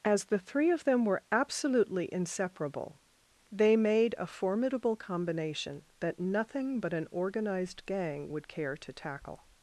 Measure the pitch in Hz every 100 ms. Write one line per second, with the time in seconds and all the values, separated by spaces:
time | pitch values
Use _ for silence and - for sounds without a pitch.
0 | 214 208 - 208 - 277 320 339 - 254
1 | 220 190 _ 220 277 - 294 247 - 185
2 | 170 180 175 - 180 - 147 135 - -
3 | _ _ _ _ _ 202 214 220 214 220
4 | 233 - 175 - 190 202 254 254 233 220
5 | - 175 175 165 156 151 - 143 - _
6 | 170 - 185 202 220 277 262 254 175 160
7 | 160 175 190 220 214 190 185 - - 196
8 | 170 143 147 151 - - 147 147 - -
9 | 156 139 - - - _